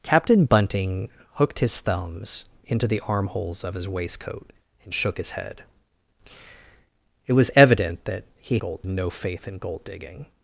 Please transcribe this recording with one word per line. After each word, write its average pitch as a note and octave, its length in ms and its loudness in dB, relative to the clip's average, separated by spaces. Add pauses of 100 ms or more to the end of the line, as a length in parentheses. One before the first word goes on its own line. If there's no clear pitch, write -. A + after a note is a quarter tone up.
Captain F3 420 6
Bunting G2 640 2 (240)
hooked - 260 0
his A#2+ 200 0
thumbs F2+ 680 -4 (200)
into A#2 220 0
the A2 200 -2
armholes F#2+ 560 -4
of F2+ 120 -8
his F#2 120 -6
waistcoat, - 640 -6 (320)
and F#2 100 -10
shook - 240 -2
his - 140 -4
head. - 320 -10 (1600)
It C3 60 0
was B2 220 4
evident G#2+ 500 6
that G2 180 -8 (160)
he A#2 200 -2
gold F#2 300 -6
no F#2 240 -2
faith F2+ 380 -8
in F#2+ 100 -12
gold F2+ 260 -8
digging. F#2 420 -14 (180)